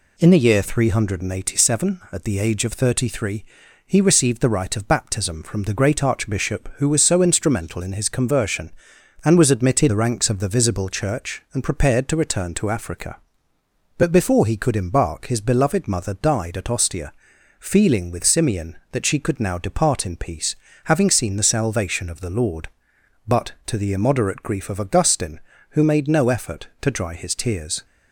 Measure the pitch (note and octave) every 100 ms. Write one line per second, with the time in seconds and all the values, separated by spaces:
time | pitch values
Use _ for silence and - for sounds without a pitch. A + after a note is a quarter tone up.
0 | _ _ E3+ F#3 A#2 G#2 - - A2+ G#2+
1 | G2+ F#2+ F#2 F#2+ - - - A2+ F#3 F#3
2 | - - - G2 A2 G#2 A#2 - B2+ A#2
3 | A#2 - G#2 G#2+ - - - _ _ F#3+
4 | G3 - B2 A#2 C3 G2+ F#2 - - D3+
5 | - - F#2+ D#2+ - G#2+ G2+ G#2 C#3 D3+
6 | C3+ A#2+ - G2+ - G#2 - - C#3+ D3
7 | - F3+ F3+ E3 D#3+ A2 D#2+ F2+ F2+ G2
8 | G#2+ - B2 C#3 G#2 - D#2+ - - -
9 | _ - D3 F3 C#3 A#2+ B2+ - D3+ G#2
10 | A#2 A#2+ - G2 G2+ A#2+ A#2 G2 F#2+ -
11 | G2 B2 - - _ C3+ - D3 C#3+ A#2
12 | C#3 D#3+ D3+ - F2 E2 G#2 A2 - F2
13 | - - _ _ _ _ _ _ _ -
14 | F3 E3+ - C4 G#2+ A2 - G#2+ F2+ C3+
15 | F#2 D2+ - A#2+ G#2 B2 C#3 G3 - F2+
16 | G#2 G2 D3+ C3+ E2+ F#2 - A#2+ - F#2
17 | D2 - _ _ _ _ - G3+ G#3 A2
18 | F2 F2 - E3 D#3 F#2 D#2+ - _ -
19 | - D3 - C#3+ G#2 F2 G2 - D#3+ B2+
20 | F#2+ E2 - D#2 - - _ - - D#3
21 | G3 - A2+ G2 A2+ A2+ A2+ A2 F#2+ -
22 | F2 E2 F2+ G#2 A#2+ D#2+ - _ _ _
23 | _ _ - A#2 - - - A2 G2+ F#2+
24 | A2+ C3+ G2 - - G2 - G#2 G2+ F3+
25 | - - E2+ - - _ _ D3+ D#3 D3+
26 | C#3+ D#3 A#2+ A#2+ - D#2 - _ C#3+ A#2
27 | E2+ E2 F2+ - B2 G2 D#2 - _ _
28 | _